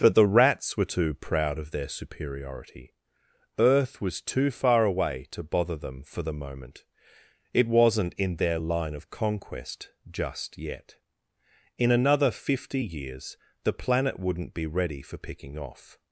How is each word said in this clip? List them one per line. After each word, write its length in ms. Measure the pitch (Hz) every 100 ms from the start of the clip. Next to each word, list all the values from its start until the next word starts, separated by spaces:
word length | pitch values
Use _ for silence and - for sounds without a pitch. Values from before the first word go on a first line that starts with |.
But 140 | 110
the 100 | 104
Rats 500 | 104 107 135 - -
were 100 | -
too 280 | 95 - 80
proud 460 | 73 - 80 76 73
of 100 | 76
their 180 | 73 69
superiority. 1080 | - 80 - 73 69 67 65 - - 62 _ _ _ _ _ _ -
Earth 420 | 120 139 131 -
was 180 | 95 -
too 300 | - 127 143
far 340 | - 131 117
away 440 | 110 90 82 65 67
to 140 | -
bother 320 | 78 90 85
them 260 | 80 71 65
for 220 | 65 -
the 100 | 80
moment; 520 | 76 69 67 64 - _ _ _ - _ _ _
it 140 | 113 113
wasn't 480 | 113 117 110 90
in 220 | - 95 82
their 200 | 87 82
line 380 | 82 82 78
of 160 | 73 -
conquest 800 | - 110 104 - 65 60 - - _ -
just 480 | - 73 - - -
yet. 380 | 78 67 _ _ _ _ _ _ _ _ _ -
In 140 | 123
another 400 | 120 135 143 139
fifty 480 | - - 135 - 135
years, 600 | 113 80 65 65 - - _ _
the 100 | -
planet 460 | - - 127 135 -
wouldn't 340 | 92 87 87
be 140 | - 80
ready 340 | 85 87 69
for 160 | - 80
picking 400 | 80 76 69 76
off. 400 | 71 - - - _